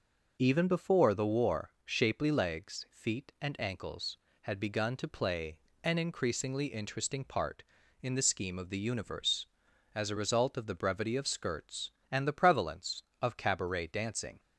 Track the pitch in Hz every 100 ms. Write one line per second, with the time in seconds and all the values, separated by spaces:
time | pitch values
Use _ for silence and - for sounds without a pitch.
0 | _ _ _ _ 127 139 180 180 - 190
1 | 127 101 107 113 113 80 - _ - -
2 | 113 - 151 143 90 80 - - - -
3 | - 113 - _ 143 - 104 92 82 80
4 | - - _ _ - 101 107 107 110 127
5 | 160 - 101 87 80 78 _ _ 165 170
6 | 170 - 123 117 131 135 147 110 104 -
7 | - 135 - - 78 - - _ _ _
8 | 131 127 131 - 95 90 90 98 107 123
9 | 92 - - - - _ _ _ _ 110
10 | 104 104 101 117 131 - 107 92 98 95
11 | 110 127 139 - 101 80 - - - _
12 | _ 135 143 143 180 139 80 85 - -
13 | _ _ 127 - 107 95 90 90 85 104
14 | 110 - 64 - _